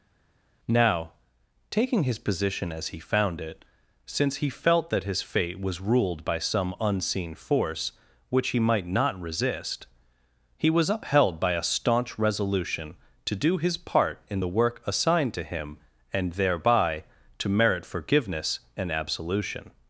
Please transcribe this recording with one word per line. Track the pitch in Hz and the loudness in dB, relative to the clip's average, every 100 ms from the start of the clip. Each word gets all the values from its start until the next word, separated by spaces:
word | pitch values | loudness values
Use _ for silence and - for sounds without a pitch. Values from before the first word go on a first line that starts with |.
| _ _ _ _ _ _ - | _ _ _ _ _ _ 0
Now, | 117 117 87 82 _ _ _ _ _ _ | 4 4 2 -4 _ _ _ _ _ _
taking | - 254 220 | -2 2 2
his | 127 110 | 0 0
position | - 90 98 - 90 | -2 0 0 0 -6
as | 80 - | -6 -8
he | 85 | -10
found | - 107 101 80 | -2 0 0 -2
it, | 80 - - _ _ _ - | -8 -10 -20 _ _ _ -12
since | - 143 - | 0 0 0
he | 147 | -4
felt | - 170 170 165 | 0 2 2 2
that | 104 | -2
his | 92 92 | -2 -6
fate | - 107 87 90 | -2 -2 -2 -2
was | 95 87 | -4 -4
ruled | 98 123 95 82 | 2 2 2 -2
by | 78 82 | -2 -2
some | - 104 92 92 | -2 0 -2 -2
unseen | 107 98 - 98 85 | 0 0 -2 -4 -6
force | 80 - 139 85 80 - _ _ _ _ | -10 -2 0 0 -4 -8 _ _ _ _
which | 127 127 | 0 0
he | 120 | 0
might | 113 113 87 | 2 2 0
not | 101 135 95 | 0 0 -2
resist, | 85 82 127 82 85 - - _ _ _ _ _ _ _ | -6 -2 -2 -2 -8 -10 -14 _ _ _ _ _ _ _
he | 160 | 2
was | 165 156 | 2 2
upheld | 113 - 143 107 82 | -2 4 4 4 2
by | 92 | 0
a | 85 | 0
staunch | - - - 117 120 - | -2 -2 2 2 0 0
resolution | 107 101 101 98 85 - 76 - _ _ | 0 2 0 0 -2 -6 -8 -14 _ _
to | - | -6
do | 98 151 180 | 0 0 2
his | 175 170 | -2 -4
part | - 156 87 76 _ | 0 2 2 -2 _
in | 98 | -2
the | 90 | 0
work | 98 120 - - | 2 0 0 -6
assigned | - - 170 131 | -2 2 2 0
to | 87 | -4
him | 78 85 76 76 _ _ _ | -6 -6 -8 -12 _ _ _
and | 98 92 | -2 -2
thereby | 90 95 87 120 117 85 78 - _ - _ | 0 0 2 2 4 2 -2 -10 _ -20 _
to | 101 | 0
merit | 101 113 90 | 4 4 2
forgiveness | - 90 82 147 110 80 - - _ - | -4 -8 0 0 2 -6 -4 -8 _ -6
and | 90 | -4
absolution. | 78 78 - 82 101 98 - - _ | -2 -4 -6 -2 -2 -2 -8 -12 _